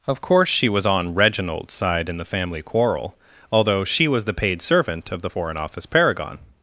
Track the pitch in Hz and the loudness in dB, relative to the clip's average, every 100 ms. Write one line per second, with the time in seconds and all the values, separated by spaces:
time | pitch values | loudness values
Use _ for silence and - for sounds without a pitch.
0 | - 135 - 185 180 - 120 101 101 95 | -4 -6 4 4 4 2 2 2 2 2
1 | 87 87 107 107 90 80 - - 92 85 | 0 4 4 4 -4 -6 -8 -4 0 0
2 | 85 85 85 98 90 80 - 113 120 80 | -2 -8 -6 -4 -4 -6 -2 0 2 0
3 | 92 _ _ - - 110 107 98 95 - | -6 _ _ -20 0 2 4 2 0 0
4 | 160 127 107 98 104 90 - 175 143 82 | 2 2 -2 -2 -2 -2 2 2 2 -6
5 | - 90 90 92 82 80 78 - - 156 | -8 -8 -6 -6 -6 -6 -8 -10 -8 -2
6 | 165 87 76 - - _ | -2 -2 -8 -12 -20 _